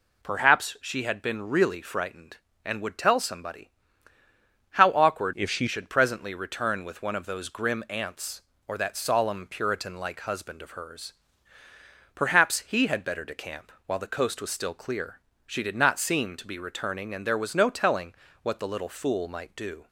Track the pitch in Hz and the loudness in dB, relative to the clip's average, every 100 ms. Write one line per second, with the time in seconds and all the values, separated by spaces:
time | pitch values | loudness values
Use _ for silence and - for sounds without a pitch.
0 | _ _ - 98 135 147 - - - 135 | _ _ -6 4 8 8 4 -8 -6 -4
1 | 117 107 117 110 104 156 160 90 - 101 | -2 -2 -2 -2 0 4 4 2 -6 -4
2 | 90 82 82 - _ _ - 110 104 - | -4 -8 -20 -20 _ _ -8 -4 -6 2
3 | 196 247 - 87 85 - - _ _ _ | 4 4 0 -6 -10 -12 -18 _ _ _
4 | - _ _ _ _ _ _ - 190 151 | -20 _ _ _ _ _ _ 6 6 8
5 | 156 - 95 92 98 - 120 110 95 139 | 6 6 -4 0 -2 0 -2 -4 -2 2
6 | 127 113 101 90 92 - 117 101 87 82 | 2 2 -8 -8 -10 -2 -2 -2 -6 -6
7 | 104 104 92 95 85 - 117 117 - 104 | -4 -4 -4 -6 -6 -4 -2 -2 -4 -6
8 | 98 90 - - _ _ - 104 101 - | -6 -8 -10 -10 _ _ -10 -4 -4 -2
9 | - 117 110 98 90 - 107 101 98 90 | 2 2 2 -2 -8 -2 0 0 -4 -6
10 | 90 - - 98 - 80 82 - 82 82 | -8 -6 -6 -6 -8 -14 -14 -12 -14 -14
11 | - _ _ _ _ - - - - - | -16 _ _ _ _ -20 -20 -20 -20 -20
12 | _ - 139 175 160 - - 220 262 107 | _ -2 6 6 6 2 -2 0 2 0
13 | 90 85 80 - 87 76 - - - 95 | -2 -6 -8 -10 -10 -12 -14 -20 -6 -6
14 | 95 - 120 - 104 - 92 85 - 120 | -4 -2 0 -2 -8 -4 -6 -6 -6 -6
15 | 82 - _ _ - - 104 104 139 - | -6 -12 _ _ -6 -4 -4 4 4 4
16 | - 165 104 85 98 90 90 - 101 95 | 0 0 -2 -6 -10 -8 -8 -6 -4 -4
17 | 104 98 98 113 107 165 233 - 190 107 | -6 -6 -2 0 0 4 2 4 2 2
18 | 87 _ - _ 117 110 98 101 87 - | -4 _ -20 _ -6 -4 -4 -4 -6 -2
19 | 143 104 87 85 85 - 104 76 78 | 0 0 -2 -6 -10 -8 -8 -8 -14